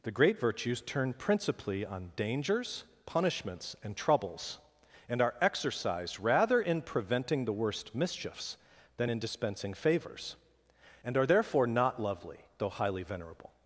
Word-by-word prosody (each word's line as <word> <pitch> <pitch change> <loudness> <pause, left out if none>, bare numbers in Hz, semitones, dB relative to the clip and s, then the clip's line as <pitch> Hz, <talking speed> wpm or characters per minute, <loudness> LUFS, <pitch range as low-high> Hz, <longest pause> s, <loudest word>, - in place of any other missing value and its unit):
The - - -5
great - - +5
virtues 120 0 0
turn 130 +1 -1
principally 130 - 0
on 95 -3 -9
dangers, 145 - -1 0.2
punishments, 155 - -1
and - - -8
troubles, - - +1 0.5
and 120 +1 +1
are 120 - +3
exercised, 85 +1 0
rather 220 - +5
in 170 -7 +1
preventing 125 +4 -1
the 110 - 0
worst 105 0 -3
mischiefs, - - -3 0.4
than 120 0 +1
in 115 -1 -1
dispensing 100 -3 -4
favors; 160 - 0 0.7
and 125 +3 -3
are 130 0 +5
therefore 205 - +5
not 120 +1 +2
lovely, 100 -4 -5 0.2
though - - 0
highly 95 -2 -2
venerable. 85 -3 -11
120 Hz, 135 wpm, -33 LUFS, 100-145 Hz, 0.7 s, great